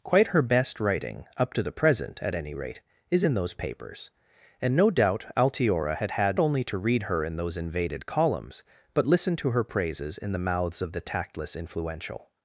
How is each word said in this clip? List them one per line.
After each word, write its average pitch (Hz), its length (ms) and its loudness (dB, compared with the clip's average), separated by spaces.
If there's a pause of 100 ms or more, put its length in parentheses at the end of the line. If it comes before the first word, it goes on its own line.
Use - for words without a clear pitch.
Quite 208 240 6
her 170 140 4
best 123 380 2
writing 87 460 -2 (120)
up - 160 0
to - 100 0
the - 80 -2
present, - 500 0
at 90 140 -2
any 73 180 -6
rate, 67 280 -8 (280)
is 180 140 2
in 160 100 2
those 90 200 0
papers, - 560 -10 (520)
and 127 140 0
no 202 160 4
doubt 107 340 2 (100)
Altiora 92 640 2
had 101 140 -4
had 98 280 2
only 147 260 2
to - 120 -4
read 110 260 2
her 87 200 0
in 80 140 -4
those 85 200 -2
invaded 82 500 -2
columns, 95 560 -2 (320)
but 147 120 4
listen 175 300 2
to 131 140 0
her 117 120 2
praises 80 540 -2
in 101 160 -4
the 92 60 0
mouths 90 420 0
of 90 120 -4
the 87 80 -4
tactless - 540 -6
influential. 82 760 -8 (140)